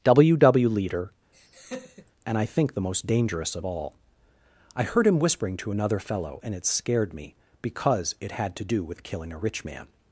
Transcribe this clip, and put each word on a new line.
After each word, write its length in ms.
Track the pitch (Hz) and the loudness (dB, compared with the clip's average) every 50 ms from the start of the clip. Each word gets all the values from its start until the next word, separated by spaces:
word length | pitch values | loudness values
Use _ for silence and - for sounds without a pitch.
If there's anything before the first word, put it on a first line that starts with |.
| _ | _
W 320 | 131 123 139 151 160 165 | 8 8 8 8 8 6
W 320 | 147 147 131 127 131 123 | 8 6 6 8 6 2
leader, 440 | 117 110 104 98 90 - 87 90 98 _ _ _ _ _ _ _ _ _ - - - 254 254 - - _ - - _ _ _ _ | 2 2 0 -2 -2 -4 -6 -6 -8 _ _ _ _ _ _ _ _ _ -20 -14 -14 -14 -14 -14 -18 _ -20 -20 _ _ _ _
and 100 | 117 113 | -4 -2
I 80 | 110 107 | -2 -2
think 300 | - - 160 156 135 - | 0 0 0 0 0 0
the 80 | - | -4
most 240 | 95 92 92 - - | -4 -4 -4 -6 -2
dangerous 500 | - 113 117 120 107 85 82 82 - - | 0 2 2 2 0 -2 -4 -6 -6 -8
of 100 | 87 80 | -6 -6
all. 300 | 92 90 82 76 67 _ _ _ _ _ _ _ _ _ _ _ _ _ _ _ _ - | -6 -6 -6 -8 -10 _ _ _ _ _ _ _ _ _ _ _ _ _ _ _ _ -4
I 80 | 123 | -2
heard 240 | 123 - - 233 226 | -2 0 2 4 4
him 140 | 220 185 151 | 4 4 4
whispering 340 | 160 165 - _ - 92 95 - | 2 0 0 _ -4 -6 -6 -6
to 120 | - 110 | -6 -4
another 300 | 101 104 104 104 107 | -2 -2 0 0 -2
fellow, 420 | 95 - - 110 95 82 73 69 - | -2 -2 -4 -6 -6 -4 -8 -10 -10
and 140 | - 117 101 | -10 -10 -10
it 100 | 87 - | -6 -4
scared 480 | - - - - - 120 117 107 90 80 | -4 -4 -4 -2 -2 0 0 0 -2 -6
me, 220 | 78 73 73 _ _ _ _ _ _ | -14 -14 -16 _ _ _ _ _ _
because 540 | - 117 - - - 143 127 98 85 - - _ | -8 -8 -8 0 0 0 2 2 -2 -6 -8 _
it 100 | - 98 | -12 -10
had 240 | - - 107 98 90 | -6 -6 -6 -6 -6
to 100 | - 104 | -8 -4
do 200 | 92 117 104 85 | -2 -2 -2 -2
with 180 | 78 85 - _ | -6 -12 -14 _
killing 300 | - - 87 82 82 80 | -10 -10 -10 -8 -10 -10
a 40 | |
rich 280 | 80 101 110 - - - | -6 -6 -6 -6 -6 -12
man. 220 | 78 71 64 62 - _ _ _ _ | -12 -14 -14 -16 -18 _ _ _ _